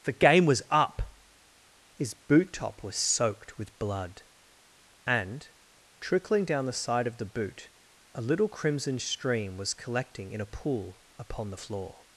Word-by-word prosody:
The - - -2
game 175 -1 +8
was 135 -6 +4
up! - - +2 0.8
His 125 -8 -5
boot 165 +4 +4
top - - -7
was - - -9
soaked - - +1
with 105 -2 -11
blood, 95 -4 -6 0.8
and, - - 0 0.5
trickling 200 +3 +1
down 150 -7 0
the 125 - -3
side 120 0 0
of 120 -1 -5
the 115 - -6
boot, 100 0 -7 0.5
a - - -7
little 155 - +2
crimson 145 -7 -2
stream 115 -5 -2
was 100 0 -1
collecting 120 -6 -6
in 110 - -8
a 105 - -5
pool 100 - -6 0.2
upon 110 -3 -9
the 95 - -11
floor. 95 -1 -10
120 Hz, 155 wpm, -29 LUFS, 100-145 Hz, 0.8 s, game